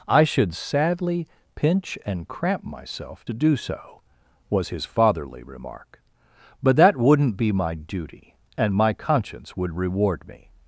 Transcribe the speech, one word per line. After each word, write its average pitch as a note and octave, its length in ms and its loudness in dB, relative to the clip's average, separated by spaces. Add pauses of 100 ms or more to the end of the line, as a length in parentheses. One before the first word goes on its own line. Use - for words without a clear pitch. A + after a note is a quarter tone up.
'I C3+ 160 6
should G#2 320 2
sadly F3 720 -2 (280)
pinch F3+ 500 0
and F2+ 220 -4
cramp - 360 -4
myself C2 640 -14
to - 80 -6
do C#3+ 240 2
so,' - 460 -10 (480)
was F#2 180 0
his E2 160 -8
fatherly D#2 580 0
remark; B1+ 600 -16 (600)
'but C3 140 4
that E3+ 200 8
wouldn't C3 400 4
be G#2+ 160 0
my E2+ 220 -2
duty, D#2+ 640 -10 (200)
and G#2 180 0
my G#2+ 180 2
conscience - 640 -4
would F2 200 -4
reward F#2 500 -2
me. - 240 -20 (160)